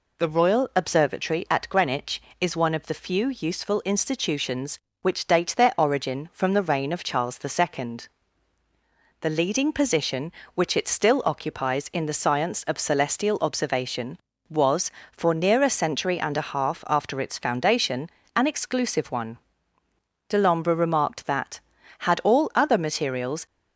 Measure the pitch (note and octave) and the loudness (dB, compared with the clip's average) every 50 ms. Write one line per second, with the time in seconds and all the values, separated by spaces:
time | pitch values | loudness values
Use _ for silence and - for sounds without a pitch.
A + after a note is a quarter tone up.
0 | _ _ _ _ E3+ D#3 D#3 E3 E3+ F3+ G#3 B3 C4+ - _ F#3 D#3+ - - E3 | _ _ _ _ -4 0 4 4 4 6 4 2 0 0 _ -2 -2 2 4 4
1 | D3+ - - - - - D#3+ E3+ - _ D#3+ - - - - F#3+ F3+ D3+ C3+ C#3+ | 4 4 0 -6 -4 -2 -2 -4 0 _ -2 -2 -2 0 0 2 2 2 0 -4
2 | - - - - _ - - _ F3+ E3+ - E3 E3 D#3+ D#3+ D#3 - - D#3+ - | -4 -8 -10 -10 _ -20 -6 _ -4 -2 0 0 2 2 2 -2 -4 -6 -8 -8
3 | - - F#3 F#3+ A#3 C#4 B3+ - - D#3+ F3+ - - - G3+ G#3 - F#3+ G3+ G3+ | -4 -2 -2 0 0 -2 -4 -4 -4 -4 -4 -4 -4 -2 -4 -2 0 -2 -2 -2
4 | - - C4+ - - - D3+ C#3+ - - B2+ B2+ C3+ D3 - - _ _ _ _ | -2 -4 -4 -4 -2 -2 -2 -2 -2 -4 -4 -4 -4 -8 -10 -12 _ _ _ _
5 | - F#3 F3+ - - - F3 E3+ F3 - - - A#3+ B3 - - D#3 C#3+ C#3+ C#3 | -2 -2 -2 -2 0 2 2 2 2 0 2 4 4 4 4 2 2 2 2 -2
6 | - C3+ B2+ C3+ D3+ E3+ _ - F#3+ F#3 G3 G3+ F#3+ E3 C#3+ C3+ C3+ C#3+ E3+ F3 | -2 -4 -6 -6 -8 -12 _ -2 0 2 2 2 2 2 0 0 0 -2 -4 -4
7 | - - - C3 A#2+ A#2+ A#2 - - C#3 - - C#3 C3+ - - B2+ A#2 A#2 A#2 | -6 -2 -2 0 -2 -2 -4 -8 -10 -4 0 0 0 0 0 -8 -8 -8 -8 -12
8 | - - _ _ _ _ _ _ _ _ _ _ _ _ _ _ _ _ _ _ | -14 -18 _ _ _ _ _ _ _ _ _ _ _ _ _ _ _ _ _ _
9 | _ _ _ _ - D#3+ D#3 D#3+ E3+ F#3 G#3+ C4 C#4 D4+ - - D4 B3 - D3+ | _ _ _ _ -4 -2 0 0 0 0 0 0 0 0 2 0 0 2 2 0
10 | - - - B2+ C3 - _ - - - _ - F3+ - - E3+ - - - - | 0 0 -4 -4 -6 -6 _ -16 -20 -8 _ -2 -2 0 0 -2 0 -2 -2 2
11 | - G#3 C4 C#4 A3 E3 D3 - - D#3 - - C#3+ C3 C3 C#3+ - - - F3 | 4 4 4 4 2 -2 -2 -2 -8 -8 -6 -4 -2 -2 -2 -2 -4 -4 -4 -4
12 | D#3+ D3+ D3 - - D#3+ D3 C#3+ D#3 F3 - - - - D#3 - - - D3 C#3 | -4 -2 -4 0 2 2 2 2 0 -2 -4 -6 -4 -4 -4 -4 -2 0 2 2
13 | C#3+ C#3+ - - G#3 G#3 G#3+ - - D#3 - - D#3 C#3 C3+ B2+ B2+ - - - | 2 0 0 -2 0 -2 0 0 0 -2 0 -2 -2 -2 -2 -2 -2 -4 -6 -6
14 | A#2 B2 - - _ _ _ _ _ _ D#3 D#3 C#3+ C3 C#3+ F3+ - - - - | -6 -8 -10 -14 _ _ _ _ _ _ 0 2 4 4 2 0 -2 -6 -8 -14
15 | - - _ - - E3+ E3 D#3+ F3 F#3+ G#3+ C4 C#4+ B3+ - - E3+ D#3+ D3+ - | -20 -20 _ 0 0 0 2 2 4 4 4 4 4 2 2 0 0 -2 -2 -2
16 | - F#3 F3+ E3+ - D3+ C#3+ D3 D3+ - - C#3 C3+ C#3 E3 - - - D3+ D3 | -2 -2 -2 -2 -2 -2 -2 -4 -4 -4 -4 -2 -2 -2 -2 -4 -2 0 0 0
17 | - - D3 C3+ C3 - - - - C3 A#2+ B2 B2+ F#3+ A3+ B2 - - B2+ B2 | 0 -2 -6 -6 -6 -6 -8 -4 -2 -2 -2 2 2 2 2 2 0 -2 -2 -6
18 | D3+ - _ _ _ _ _ - C4 D4+ D4 - - _ - B3+ B3 - - D#3+ | -6 -10 _ _ _ _ _ 0 0 0 -2 -4 -6 _ -2 -2 -2 0 0 -2
19 | C#3+ - C3+ A#2+ A2+ A2+ A#2 - _ _ _ _ _ _ _ _ _ _ _ _ | -2 -2 -6 -6 -4 -6 -10 -14 _ _ _ _ _ _ _ _ _ _ _ _
20 | _ _ _ _ _ _ - G#3 G3+ F#3 E3+ E3 D#3 E3+ E3 E3 E3+ E3 E3 D3+ | _ _ _ _ _ _ 2 4 4 4 4 2 2 0 2 2 2 2 2 2
21 | D3 - - - - - C#3+ C3+ - _ - - _ _ _ _ _ - - _ | 0 0 -4 -8 -4 -2 -2 -2 -4 _ -12 -18 _ _ _ _ _ -20 -16 _
22 | - F3+ F3 - - G3+ A3+ C#4 D#4 - - B3 C#4+ D4+ B3+ F#3+ D#3+ D#3 - - | 0 0 0 2 4 4 4 4 4 2 2 2 4 4 2 2 2 -2 -2 -2
23 | D#3 C3+ B2+ B2+ B2 B2+ D3 E3 - _ _ _ _ _ _ | -2 -2 -2 -4 -4 -4 -4 -6 -8 _ _ _ _ _ _